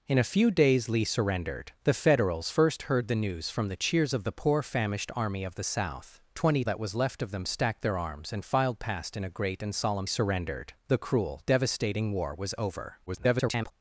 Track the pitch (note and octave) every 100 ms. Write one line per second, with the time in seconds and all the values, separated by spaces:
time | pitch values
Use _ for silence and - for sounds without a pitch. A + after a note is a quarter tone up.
0 | - C3+ A#2 F#3+ A#3 E3+ C#3+ C3 A#2 A2+
1 | G#2+ - G2 F#2 E2 C#2 - _ - C3+
2 | D#3+ C#3 G2 E2 - - D#3+ - - B2+
3 | A2 A2+ G#2 E2+ - - G#2 F#2 - E3
4 | D3 B2 G2 - D3+ D3+ - B2+ G#2+ G2+
5 | - - A2 G2 F#2+ - G2+ - F#2 C2+
6 | - - _ - D#3+ D3 A#2 F#2+ G#2+ G#2+
7 | C3 - G#2+ G2+ F#2 - A#2+ - A2+ F#2
8 | E2 D2 D#2 G#2 - C3+ C3 A#2 - F#2
9 | - A2 F#2+ - G2+ F#2+ G#2 G2+ A2 G2+
10 | F#2 - G2+ F#2 E2 C2+ - - - C3
11 | - B2 F2 C#2+ - C3 B2+ - A2 G#2
12 | A2 G2 D2+ D2+ G2 - G#2 - - -
13 | - F#2 B2 A#2+ A#2+ A#2 - _